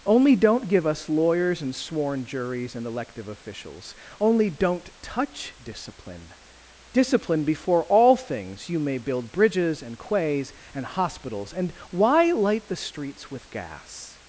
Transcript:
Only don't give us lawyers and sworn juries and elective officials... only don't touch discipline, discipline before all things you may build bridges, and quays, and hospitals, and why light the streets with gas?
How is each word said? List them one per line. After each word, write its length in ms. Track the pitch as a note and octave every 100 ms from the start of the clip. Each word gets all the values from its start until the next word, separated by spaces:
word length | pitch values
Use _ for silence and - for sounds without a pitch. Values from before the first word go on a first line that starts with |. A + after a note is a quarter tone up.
Only 300 | - A#3 C#4
don't 320 | A3 G#3+ A#3 G#3+
give 200 | F#3+ D#3
us 220 | D3+ -
lawyers 520 | D#3 E3 F3 F3+ F3
and 140 | C#3
sworn 500 | B2+ - D#3+ C#3+ C#3
juries 500 | A#2 C3+ B2 B2 B2
and 100 | A#2+
elective 420 | A#2 A#2 A2+ - G2+
officials... 680 | G#2 - G2 D#2+ D2 - - - -
only 300 | G#3+ A3+ G#3+
don't 400 | D3+ F#3 F3+ - -
touch 520 | - A#3 C#4+ - - -
discipline, 720 | A#2 G#2 - - - F2 E2 - - - - - -
discipline 520 | B3 B3+ C4 - D#3+
before 400 | D3 D#3 - F3 -
all 300 | G3+ B3 B3+
things 540 | - B2+ F#2+ F#2+ -
you 100 | E3+
may 180 | C#3+ C3
build 360 | A#2+ B2+ A#2
bridges, 480 | F3 A3 F3+ E3+ D3+
and 160 | A#2+ A#2
quays, 560 | - G#3 D#3+ C#3+ C3+ - -
and 120 | C#3 B2+
hospitals, 680 | - F3 - C3 G#2 G2+
and 220 | F#3 F3+ - -
why 420 | F3 A3 D#4 E4+
light 360 | E4+ G3+ A3 -
the 80 | F3+
streets 540 | - - C#3+ - -
with 200 | C3 -
gas? 680 | G#2+ E2+ - - - - -